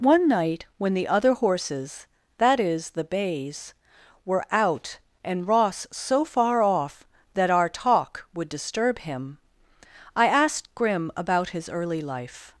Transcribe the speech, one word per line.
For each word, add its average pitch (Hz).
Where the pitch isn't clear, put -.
One 330
night 170
when 190
the 185
other 208
horses 175
that 254
is, 165
the 160
bays 156
were 185
out 190
and 180
Ross 220
so 277
far 240
off 175
that 185
our 175
talk -
would 165
disturb 226
him, 135
I 233
asked 294
Grim 190
about 180
his 165
early 170
life. 127